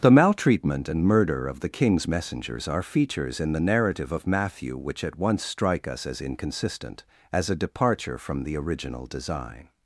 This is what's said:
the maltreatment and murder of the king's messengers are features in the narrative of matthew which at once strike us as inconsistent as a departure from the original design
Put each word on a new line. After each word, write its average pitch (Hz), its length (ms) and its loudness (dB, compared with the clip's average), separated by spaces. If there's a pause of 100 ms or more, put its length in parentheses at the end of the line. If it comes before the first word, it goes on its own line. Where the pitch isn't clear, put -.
the 131 80 8
maltreatment 120 800 6
and 82 160 0
murder 80 420 4
of 67 120 -8
the 87 100 -6
king's 101 380 2
messengers 69 600 -6
are 80 140 -2
features 82 580 -4
in 78 120 0
the 78 80 0
narrative 92 520 0
of 80 140 -4
matthew 92 500 -2
which 67 280 -8
at 76 160 -8
once 101 240 0
strike 90 440 -2
us 67 200 -8
as 65 140 -8
inconsistent 67 840 -8 (280)
as 90 200 0
a 82 100 -2
departure 95 560 -2
from 69 260 -6
the 76 140 -4
original 67 480 -6
design 67 640 -8 (160)